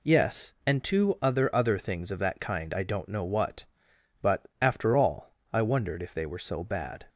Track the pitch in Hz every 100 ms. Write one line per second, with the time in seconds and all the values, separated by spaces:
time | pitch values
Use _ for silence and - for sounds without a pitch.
0 | 151 156 - - - _ - 139 - 196
1 | 202 - 135 131 131 123 117 98 - 87
2 | 90 95 95 - - 90 80 87 92 101
3 | - 104 90 104 95 - - _ _ _
4 | _ _ 101 95 - _ 131 - 113 131
5 | 110 73 - _ _ 110 110 135 92 82
6 | 87 - 78 85 - 80 95 95 67 52
7 | -